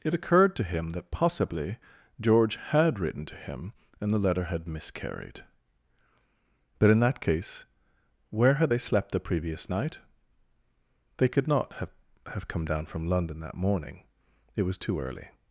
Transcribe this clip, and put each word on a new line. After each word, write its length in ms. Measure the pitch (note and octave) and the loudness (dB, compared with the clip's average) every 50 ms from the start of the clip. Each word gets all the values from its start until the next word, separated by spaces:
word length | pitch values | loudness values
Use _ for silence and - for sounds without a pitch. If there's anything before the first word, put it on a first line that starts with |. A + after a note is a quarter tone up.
| _ | _
It 100 | D#3 E3 | -2 -2
occurred 420 | E3 - - F3 F3+ G3 G3 F#3 | -2 0 4 6 6 6 6 2
to 80 | - G#2+ | -2 -4
him 280 | E2 F2 E2 - E2 | -2 -2 -4 -4 -4
that 200 | E2+ F2 - _ | -6 -8 -6 _
possibly 640 | - - E3 E3+ - - F#2+ - E2+ E2 D2 E2+ A2 _ _ - - - _ _ _ - | -2 0 0 0 2 0 -2 -2 0 -4 -4 -4 -6 _ _ -20 -20 -20 _ _ _ -2
George 360 | G#2+ A#2 A2 A#2 A2+ A2 - | 4 6 6 6 6 4 0
had 440 | - - - - D3+ E3 E3+ A#2 G2+ | -8 -6 0 2 4 4 4 2 0
written 260 | F2 D2 - - D#2 | -4 -4 -4 -6 -10
to 100 | D#2 - | -10 -12
him 380 | - - - C#2+ B1+ D2+ G2+ - _ _ _ _ _ | -12 -10 -10 -8 -8 -10 -12 -12 _ _ _ _ _
and 120 | G#2 G#2 | -2 0
the 80 | G#2+ G#2+ | 0 2
letter 260 | F#2+ F#2+ F2 F2+ F2+ | 2 2 2 2 0
had 220 | E2 F2+ E2 E2 | -2 -4 -4 -4
miscarried. 760 | E2+ D#2 D#2 - - - - - A1 G1+ G1+ G1+ G1+ - - - _ _ _ _ _ _ _ _ _ _ _ _ _ _ _ _ _ _ _ _ _ _ _ _ _ _ _ | -6 -8 -6 -8 -8 -8 -8 -8 -8 -8 -8 -12 -14 -16 -18 -20 _ _ _ _ _ _ _ _ _ _ _ _ _ _ _ _ _ _ _ _ _ _ _ _ _ _ _
But 100 | A2 G#2+ | 6 6
in 100 | A2 A2 | 8 6
that 200 | A#2+ B2 - - | 4 2 0 0
case, 440 | - - D#2+ E2 - - - - - _ _ _ _ _ _ _ _ _ _ _ _ _ | 0 0 0 0 -2 -8 -12 -14 -16 _ _ _ _ _ _ _ _ _ _ _ _ _
where 240 | - G#2+ A#2+ C3 C#3 | 0 2 4 4 4
had 160 | C#3+ E3 C#3+ | 4 2 2
they 100 | A#2+ A#2 | 2 0
slept 340 | - - A#2+ G2+ - - | 0 2 2 0 0 0
the 80 | - F2+ | -4 -4
previous 480 | - - F#2+ D#2+ D#2 E2 D#2+ - - - | -2 0 -2 -2 0 -4 -6 -6 -4 -4
night? 300 | - F#2+ B2+ D#3+ - - _ _ _ _ _ _ _ _ _ _ _ _ _ _ _ _ _ _ _ _ _ _ _ | -2 -2 -2 -4 -6 -10 _ _ _ _ _ _ _ _ _ _ _ _ _ _ _ _ _ _ _ _ _ _ _
They 120 | - C3 B2+ | 2 2 2
could 200 | - C#3 C3+ D#3 | 2 0 0 2
not 260 | D3 C3 - - - | 0 0 -2 -4 -6
have 180 | - F#2 - _ _ _ _ _ _ _ - - | -8 -8 -10 _ _ _ _ _ _ _ -10 -10
have 140 | G#2 - - | -8 -8 -6
come 180 | - E2+ D#2+ | -4 -4 -2
down 200 | D#2 D#2+ D#2 D#2+ | -2 -2 -4 -4
from 220 | - - E2+ E2 | -6 -8 -6 -2
London 320 | E2+ F2+ F2+ F2 D#2 D2+ D#2+ | 0 0 0 0 -2 -6 -10
that 160 | D#2+ D2+ - | -10 -10 -6
morning; 500 | - F2+ G2 G2+ F2 D2 - - - _ _ _ _ _ _ _ _ _ _ _ | -2 0 0 0 -2 -4 -8 -16 -16 _ _ _ _ _ _ _ _ _ _ _
it 80 | - F#2 | -2 -2
was 140 | F2+ F2+ | -2 -2
too 220 | - - - F#2+ D2+ | -4 -2 -2 -2 -2
early. 300 | C2+ B1+ B1 G1+ - - _ _ _ _ | -2 -6 -8 -10 -14 -18 _ _ _ _